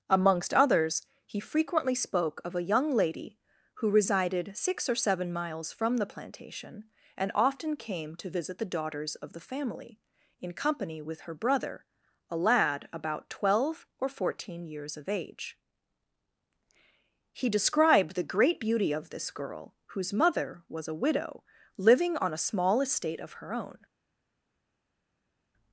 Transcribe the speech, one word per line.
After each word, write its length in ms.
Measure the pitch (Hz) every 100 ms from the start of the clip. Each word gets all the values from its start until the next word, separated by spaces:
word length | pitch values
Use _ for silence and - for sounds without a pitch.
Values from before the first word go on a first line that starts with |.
| -
Amongst 440 | 190 190 180 -
others, 500 | 220 269 180 160 - - _
he 140 | _ 208
frequently 560 | - 311 320 339 -
spoke 460 | 247 - 175 160 -
of 120 | 175
a 80 | 180
young 280 | 175 220 302
lady, 460 | 247 165 - - _ _ _ _
who 160 | - 214
resided 640 | 208 196 196 185 180 175
six 340 | 196 - 359 -
or 60 |
seven 360 | 240 214 180 180
miles 400 | 170 170 160 160
from 260 | - 226 247
the 80 |
plantation, 800 | 214 - - - - - - 180 220 _ _ -
and 140 | 196
often 420 | - 254 269 311
came 400 | 294 - 175 156
to 140 | 160 190
visit 280 | 170 160 180
the 80 |
daughters 500 | 190 170 156 147 151
of 180 | - 147
the 60 | 170
family, 600 | - 269 269 156 113 - _ _ _ _
in 140 | 180
company 480 | 175 294 294 180 160
with 200 | 151 160
her 120 | -
brother, 520 | 160 233 269 - 92 _ _ _ _ _
a 80 | 170
lad 500 | 180 240 156 143 -
about 360 | 151 156 151 -
twelve 560 | - 202 208 294 320 - _
or 100 | 262
fourteen 560 | - 180 - - 170
years 320 | 170 151 151 151
of 120 | 143
age. 480 | 208 139 - - - _ _ _ _ _ _ _ _ _ _ _ _ _ _ _ _ _
He 160 | - 247
described 680 | 202 - 294 320 254 165
the 80 | 175
great 360 | 151 185 269 -
beauty 320 | 220 226 185
of 180 | 147 -
this 220 | - -
girl, 420 | - 139 85 78 _ _
whose 260 | 196 180
mother 500 | 202 339 190 135 175 _
was 180 | 139 -
a 60 |
widow, 500 | 160 269 285 - - _ _ _ -
living 400 | 196 254 349 339
on 160 | 180
a 40 | 156
small 440 | - 196 180 226
estate 380 | 277 - 165 165
of 140 | 160
her 200 | - 156
own. 260 | 233 - - _ _ _ _ _ _ _ _ _ _ _ _ _ _ _ _ _ _ _